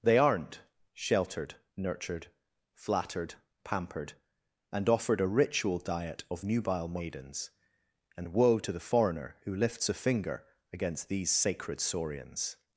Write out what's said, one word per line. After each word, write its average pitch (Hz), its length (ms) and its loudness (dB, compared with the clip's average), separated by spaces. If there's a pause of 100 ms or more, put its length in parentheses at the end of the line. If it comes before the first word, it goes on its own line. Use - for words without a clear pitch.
They 113 140 8
aren't 123 440 2 (320)
sheltered, 85 600 0 (220)
nurtured, 90 500 -4 (460)
flattered, 90 640 -2 (280)
pampered, 85 500 -4 (580)
and 101 180 2
offered 113 320 4
a 95 60 4
ritual 101 500 2
diet 85 520 -4
of 90 160 -6
nubile 98 440 0
maidens; 76 640 -8 (680)
and 85 180 -8
woe 113 260 6
to 101 120 -4
the 85 80 -4
foreigner 85 680 2
who 98 100 -4
lifts 113 340 0
a 87 60 0
finger 101 500 -2 (260)
against 90 360 -4
these 95 240 -2
sacred - 480 -2
saurians. 76 800 -6 (180)